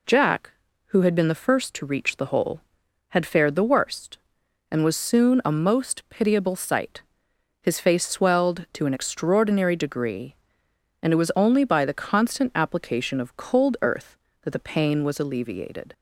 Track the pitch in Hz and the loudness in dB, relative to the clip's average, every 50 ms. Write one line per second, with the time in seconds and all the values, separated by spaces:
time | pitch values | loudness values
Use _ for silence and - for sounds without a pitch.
0 | _ - 233 269 277 180 - - - - _ _ _ _ _ _ _ _ - 196 | _ 2 4 4 4 4 2 -2 -4 -20 _ _ _ _ _ _ _ _ 2 2
1 | 180 180 170 175 165 160 160 - - - 262 262 - - - - 151 139 143 131 | 4 4 2 2 2 0 0 0 0 0 0 0 0 -6 -10 -12 -8 -6 -6 -4
2 | - - - - 139 131 - 123 - - - - _ _ _ _ _ _ _ _ | -4 -6 -4 -4 -6 -2 0 -2 -2 -2 -6 -10 _ _ _ _ _ _ _ _
3 | _ _ - 180 170 - - 170 151 147 143 170 202 233 285 226 - - - - | _ _ -2 -2 -2 2 2 2 2 4 2 0 2 2 2 2 2 -2 -6 -16
4 | - - - _ _ _ _ _ _ _ _ _ _ _ - 156 156 160 165 - | -14 -20 -20 _ _ _ _ _ _ _ _ _ _ _ -2 0 2 2 0 -2
5 | - - - 240 240 247 254 254 - 165 151 151 160 190 226 262 254 - - - | -2 0 2 4 4 4 2 2 0 0 -2 0 2 2 0 0 -2 -6 -10 -12
6 | _ _ - - 220 214 208 208 185 185 185 - - - 147 110 - - _ - | _ _ -6 -2 0 2 2 0 0 -2 -6 -6 -4 -2 -2 -2 -4 -6 _ -20
7 | _ _ _ _ _ _ _ _ _ _ _ _ _ 175 160 - - 185 170 175 | _ _ _ _ _ _ _ _ _ _ _ _ _ -2 -2 2 2 2 2 2
8 | - - - - 190 185 175 175 175 180 170 175 170 _ - - 151 139 131 131 | 0 -4 -2 0 2 4 4 4 2 0 -2 -4 -12 _ -6 -4 -2 -2 -2 -4
9 | - - - - - 165 185 214 226 208 208 196 185 180 175 165 156 143 - 123 | -6 -8 -8 -4 0 2 2 2 2 2 2 2 2 0 0 -2 -4 -6 -4 -4
10 | 123 113 101 95 123 135 _ _ _ _ _ _ _ _ _ _ _ _ _ _ | -4 -4 -4 -6 -10 -14 _ _ _ _ _ _ _ _ _ _ _ _ _ _
11 | - 165 165 165 165 165 - 180 202 226 254 277 277 247 170 151 139 135 143 - | 0 2 2 2 2 2 2 2 4 4 4 4 4 2 2 2 2 0 -4 -8
12 | - - - 202 226 233 - - 269 254 _ 165 160 - - 170 - - 131 117 | -4 0 2 2 2 0 0 -4 -4 -2 _ -2 -2 -2 -2 -8 -4 -4 -4 -4
13 | 127 - 139 131 123 - _ - - - - 247 269 277 233 - - 120 - - | -4 -4 -4 -6 -6 -6 _ -18 -6 0 2 2 2 2 0 0 -2 -2 -2 -4
14 | - - _ _ _ _ _ _ _ 156 135 - _ - - 165 151 147 147 147 | -8 -16 _ _ _ _ _ _ _ -8 -8 -8 _ -4 -2 0 0 0 0 0
15 | 147 147 143 - 151 143 131 123 120 113 90 92 - - - - - - - _ | -2 -2 -2 -4 -4 -4 -4 -6 -6 -6 -8 -10 -10 -10 -12 -14 -16 -16 -20 _